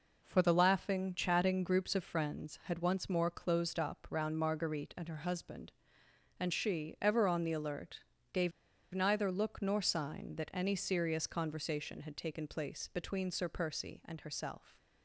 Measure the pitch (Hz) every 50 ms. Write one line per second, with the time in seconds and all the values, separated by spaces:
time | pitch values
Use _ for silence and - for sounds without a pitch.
0 | _ _ _ _ _ - - 185 175 175 170 170 180 185 196 185 - - 196 185
1 | 185 190 180 - - 185 175 175 180 190 185 185 180 165 185 185 185 - - 190
2 | - - - 165 151 147 147 139 - 156 - - - - 170 160 170 175 190 185
3 | - - 185 170 170 170 - - - 180 170 170 170 170 - - 156 - - _
4 | - - 160 160 156 156 156 160 160 156 160 156 165 156 156 147 143 - - -
5 | 165 165 160 151 147 175 180 170 - - - - - - _ _ _ _ _ -
6 | _ _ _ _ _ _ _ - 185 180 170 - - 220 180 160 151 156 - _
7 | - 208 214 233 214 185 175 170 170 165 160 156 151 151 147 - 170 - - -
8 | - _ _ _ _ _ - 226 180 175 - _ _ _ _ _ _ _ 185 190
9 | 190 202 208 202 208 190 185 185 214 214 - - 202 196 202 208 185 - - 170
10 | 147 147 156 - - 160 156 160 156 - - 185 180 196 202 180 - - 185 175
11 | 170 165 160 160 - - - 175 165 160 151 156 - - 151 147 - - - -
12 | 143 156 143 - - 165 - - 156 147 - 170 151 139 - - - - _ 180
13 | - - 196 190 185 180 - - 180 170 - - 175 156 - - - 87 - -
14 | - - 165 156 - 151 - - 160 139 - - - - - _ _ _ _ _